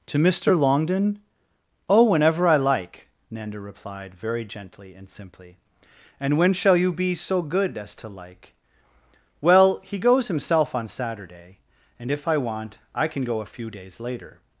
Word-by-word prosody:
"To 145 - -1
Mister 180 +3 +3
Longdon? 175 +8 +1 0.7
Oh 215 +4 +7
whenever 165 -4 +3
I 160 -2 +6
like," 135 -10 -2 0.2
Nanda 105 -2 -9
replied 100 -1 -13
very 115 +5 -5
gently 100 -2 -15
and 95 0 -19
simply. 90 -2 -18 0.6
"And 140 +2 0
when 180 +2 +4
shall 185 0 +4
you 180 +1 +2
be 180 +1 -2
so 180 +1 -2
good 185 +5 -2
as 105 0 -9
to 110 - -11
like?" 90 -2 -18 0.9
"Well, 190 +4 +6
he 200 +1 -8
goes 245 +3 +3
himself 160 -2 0
on 120 -3 -4
Saturday, 95 -7 -10 0.4
and 120 +1 -9
if 145 +2 -4
I 160 -2 +2
want 110 -5 -6 0.2
I 155 - 0
can 140 -4 -5
go 120 -3 -3
a 100 - -14
few 115 -2 -9
days 95 -2 -15
later." 120 +1 -10
130 Hz, 165 wpm, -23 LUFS, -, 0.9 s, Oh